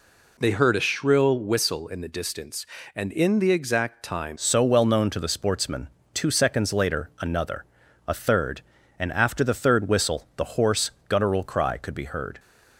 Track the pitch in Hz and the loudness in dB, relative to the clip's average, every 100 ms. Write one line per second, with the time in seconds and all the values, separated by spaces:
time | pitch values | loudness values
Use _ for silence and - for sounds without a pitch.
0 | _ _ _ _ 117 98 135 101 - - | _ _ _ _ 0 4 4 4 0 -2
1 | 139 139 135 127 101 113 - 80 82 92 | 2 4 4 2 0 0 0 -4 -8 -10
2 | 82 90 87 - 71 - - - - - | -8 -8 -8 -8 -10 -12 -14 -18 -14 -8
3 | 101 160 175 214 185 180 131 117 117 _ | -6 0 2 2 2 0 0 0 0 _
4 | - 87 78 78 - 117 127 123 117 110 | -8 -6 -6 -6 0 2 6 6 6 4
5 | 107 95 85 - 101 92 - 69 67 _ | 2 0 -4 -2 0 0 -2 -6 -8 _
6 | _ - 156 - 135 123 101 101 92 80 | _ -4 -2 2 2 2 0 2 2 0
7 | - - 85 85 80 - - _ _ _ | -6 -8 -2 -2 -2 -6 -12 _ _ _
8 | - 82 - 107 67 67 _ _ _ _ | -6 -2 2 2 0 -8 _ _ _ _
9 | 90 95 120 - 127 110 135 120 101 104 | -4 2 0 2 -2 2 2 2 2 0
10 | - 78 - - - - 113 104 - _ | 0 -4 -8 -8 -6 0 2 2 -4 _
11 | _ 101 104 95 87 - 69 58 - 76 | _ 0 2 0 -2 0 0 -2 -8 -10
12 | 67 78 55 - _ _ _ | -8 -8 -8 -12 _ _ _